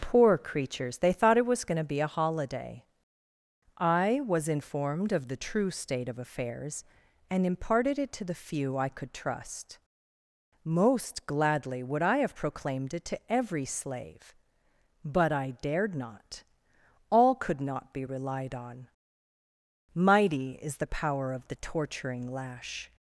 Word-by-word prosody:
Poor 235 -6 +8
creatures! 130 -4 -4
They 180 +6 +4
thought 225 +4 +7
it 245 - +6
was 245 -1 +2
going 170 - -2
to 160 - 0
be 145 -1 -2
a 150 - +2
holiday. 150 - -3 0.9
I 180 +9 +4
was 165 -6 +1
informed 150 +6 -2
of 155 -8 0
the 135 0 -6
true 200 - -1
state 130 -5 -4
of 125 -1 -8
affairs, 125 +3 -7 0.5
and 185 0 +2
imparted 230 +10 +2
it 280 -1 -2
to 215 - -7
the 175 -2 -5
few 140 -4 -4
I 135 0 0
could 135 -1 -12
trust. - - -7 0.9
Most 195 +8 +2
gladly 145 -4 +1
would 145 +6 -2
I 195 +9 +5
have 275 -6 +1
proclaimed 135 -3 -4
it 170 0 -6
to - - -7
every 215 - 0
slave; 125 - -7 0.7
but 160 +1 +3
I 135 -2 -1
dared 175 +7 0
not. 115 -7 -10 0.7
All 245 +4 +8
could 175 - -3
not 135 -1 -6
be 135 -1 -5
relied 135 0 -5
on. 120 0 -12 1.1
Mighty 180 -7 +5
is 150 +1 -8
the 155 - -2
power 135 -5 -2
of 130 0 -9
the - - -8
torturing 130 -6 -5
lash. 125 - -8
150 Hz, 150 wpm, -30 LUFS, 130-180 Hz, 1.1 s, Poor